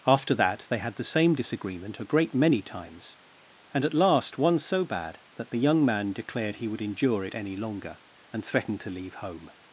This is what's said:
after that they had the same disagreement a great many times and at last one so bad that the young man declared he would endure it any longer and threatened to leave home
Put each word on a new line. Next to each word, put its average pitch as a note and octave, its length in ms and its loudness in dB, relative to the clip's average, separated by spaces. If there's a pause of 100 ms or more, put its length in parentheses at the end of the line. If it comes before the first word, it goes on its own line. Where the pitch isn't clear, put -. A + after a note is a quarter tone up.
after C#3 280 4
that G#2 340 2
they A#2 100 0
had A2+ 160 -6
the A#2 80 -6
same E3 320 4
disagreement G2+ 640 -6
a A#2 60 -8
great D#3+ 280 2
many C3 280 4
times E2+ 560 -14 (560)
and C#3+ 120 2
at D3+ 80 0
last D3+ 440 2
one E3+ 200 4
so F#3 260 -2
bad E2+ 360 -6 (160)
that A#2 160 -8
the A#2+ 80 -2
young D3+ 260 4
man G#2 260 0
declared G#2+ 440 -4
he A#2 120 -6
would G#2+ 140 -4
endure G#2 420 0
it - 120 -6
any G2 240 -6
longer G2+ 420 -8 (320)
and A2 140 -6
threatened A2 360 -2
to - 80 -8
leave F#2 260 -8
home E2 360 -12 (220)